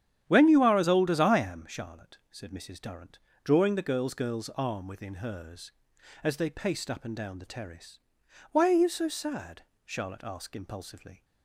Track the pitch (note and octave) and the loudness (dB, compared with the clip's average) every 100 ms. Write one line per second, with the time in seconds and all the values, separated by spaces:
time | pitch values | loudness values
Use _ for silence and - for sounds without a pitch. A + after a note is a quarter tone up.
0 | _ _ _ F#3+ D#4 D4+ B3 G3+ E3+ F#3 | _ _ _ 8 8 8 6 4 4 4
1 | F#3 D#3 E3 A3 F#2+ E2+ E2+ - F2+ E2 | 4 4 4 4 0 -10 -12 -12 -12 -14
2 | - _ _ - F#2 F#2 - F2+ G#2+ F2 | -20 _ _ -18 -12 -12 -12 -14 -12 -14
3 | F2 _ _ _ - D3+ G3+ G3 D#3 B2+ | -16 _ _ _ 2 4 4 0 -2 -2
4 | C3 - A#2+ A#2 A2 - C3 G2+ F#2 G2 | -2 -4 -4 -4 -8 -6 -4 -4 -10 -12
5 | G2+ F#2 A#2 F#2+ E2 F2 - _ _ _ | -12 -10 -8 -10 -12 -16 -20 _ _ _
6 | - - D#3 C#3+ D#3+ - G#3 E3 - - | -20 -6 -6 -2 -6 -4 -6 -4 -8 -8
7 | A#2 A2 G#2 F#2 - - F#2+ E2 - _ | -8 -8 -8 -10 -12 -12 -12 -14 -20 _
8 | _ _ _ - - D4+ F4+ F4 F4 - | _ _ _ -20 -2 2 4 4 2 0
9 | D#4+ - D4+ B3+ E2+ E2 _ _ - - | -6 -4 -6 -8 -10 -18 _ _ -10 -8
10 | F#2+ F#2+ A#2 F#2 - A2+ F#2 G2+ - - | -8 -10 -12 -12 -12 -12 -10 -12 -12 -18
11 | F#2+ F2+ _ _ | -20 -20 _ _